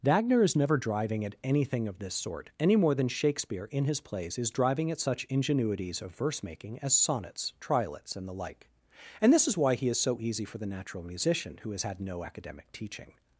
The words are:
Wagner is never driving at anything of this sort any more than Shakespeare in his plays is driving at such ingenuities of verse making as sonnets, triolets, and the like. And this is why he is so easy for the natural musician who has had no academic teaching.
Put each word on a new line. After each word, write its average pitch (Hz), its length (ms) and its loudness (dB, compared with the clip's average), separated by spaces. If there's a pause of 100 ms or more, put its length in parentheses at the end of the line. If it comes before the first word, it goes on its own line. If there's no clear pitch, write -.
Wagner 226 380 4
is 190 140 4
never 143 220 4
driving 107 460 -2
at 104 200 -6
anything 131 440 0
of 92 120 -8
this 95 160 -8
sort 82 340 -8 (100)
any 180 160 6
more 165 200 6
than 131 120 2
Shakespeare 120 580 -2
in 139 200 0
his 143 160 -2
plays 90 380 -6
is 117 100 -2
driving 139 400 2
at 160 100 -6
such - 260 -2
ingenuities 113 760 0
of 92 140 -12
verse 143 260 -4
making 104 380 -10
as 139 180 2
sonnets, - 640 0
triolets, 104 560 -2
and 92 120 -6
the 95 60 -8
like. 92 340 -8 (540)
And 226 100 8
this 320 160 6
is 202 120 0
why 131 160 4
he 123 140 0
is 120 100 0
so 123 200 0
easy 113 240 -2
for 104 140 -8
the 107 80 -6
natural 95 380 -6
musician 90 580 -2
who 110 80 -8
has 98 140 -6
had 95 180 -6
no 92 240 -6
academic 82 540 -12
teaching. - 400 -12 (260)